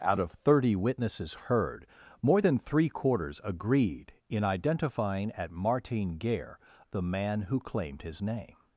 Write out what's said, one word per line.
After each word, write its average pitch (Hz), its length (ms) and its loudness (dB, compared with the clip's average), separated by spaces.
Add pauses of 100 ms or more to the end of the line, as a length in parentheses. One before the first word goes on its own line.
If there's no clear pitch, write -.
Out 95 180 2
of 87 120 -2
thirty 127 440 4
witnesses 104 580 -2
heard, 85 520 -2 (380)
more 175 180 4
than 170 180 4
three 156 300 2
quarters 87 560 -2
agreed 101 680 0 (160)
in 104 160 0
identifying 104 880 -2
at 85 200 -6
Martin 98 680 -2
Guerre 110 420 -4 (320)
the 101 100 -2
man 101 400 -2
who 123 180 -2
claimed 78 440 -6
his 82 180 -8
name. 107 360 -6 (200)